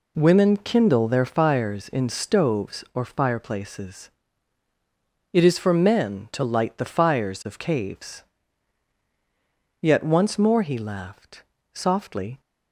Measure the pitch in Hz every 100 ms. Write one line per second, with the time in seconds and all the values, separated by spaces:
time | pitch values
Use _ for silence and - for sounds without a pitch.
0 | _ - 156 190 202 202 - 240 226 123
1 | 113 127 127 - 156 135 110 101 - 131
2 | 123 - - 208 143 104 98 - - 127
3 | 120 - 135 117 - 104 95 - 95 92
4 | - _ _ _ _ _ _ _ _ _
5 | _ _ _ 185 175 170 185 175 190 226
6 | 110 98 107 - 123 113 113 - 123 -
7 | 165 135 101 98 104 - - 151 98 -
8 | - - _ _ _ _ _ _ _ _
9 | _ _ _ _ _ _ _ _ 160 147
10 | 156 165 208 - 214 226 165 123 107 101
11 | 95 - _ - _ _ _ - 185 190
12 | - 101 98 131 _ _ _